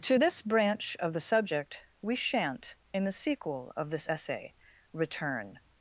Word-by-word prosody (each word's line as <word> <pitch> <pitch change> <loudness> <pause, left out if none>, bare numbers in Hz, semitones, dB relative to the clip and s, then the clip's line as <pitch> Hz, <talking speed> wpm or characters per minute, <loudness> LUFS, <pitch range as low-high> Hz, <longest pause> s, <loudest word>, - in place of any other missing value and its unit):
To 260 - +7
this 320 +7 +5
branch 215 -1 +2
of 170 -2 -1
the 165 - -1
subject 160 -8 +1 0.2
we 225 +4 -1
shan't, 250 - 0 0.2
in 195 0 0
the 195 - 0
sequel 170 - -2
of 155 -1 -5
this 160 -1 0
essay, 160 -1 -1 0.4
return. 145 - -3
170 Hz, 155 wpm, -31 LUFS, 150-220 Hz, 0.4 s, To